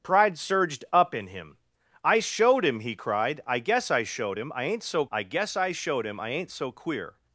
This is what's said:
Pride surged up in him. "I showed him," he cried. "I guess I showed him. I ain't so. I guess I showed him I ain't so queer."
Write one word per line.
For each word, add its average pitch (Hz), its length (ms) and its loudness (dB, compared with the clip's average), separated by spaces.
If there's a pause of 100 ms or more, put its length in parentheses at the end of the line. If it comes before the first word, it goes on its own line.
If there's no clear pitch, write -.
Pride 190 360 4
surged 180 520 0
up 175 220 6
in 104 140 -6
him. 85 300 -14 (460)
"I 196 160 4
showed 233 460 4
him," 120 140 2
he 113 160 -6
cried. 113 500 0
"I 123 140 -2
guess 208 320 0
I 131 100 4
showed 104 380 -4
him. 127 160 -6
I 123 100 -4
ain't 208 200 -4
so. 151 280 -2
I 110 100 -2
guess 151 340 -4
I 190 160 -2
showed 139 340 -2
him 104 140 -6
I 110 100 -6
ain't 170 200 -6
so 131 220 -8
queer." 110 480 -8 (140)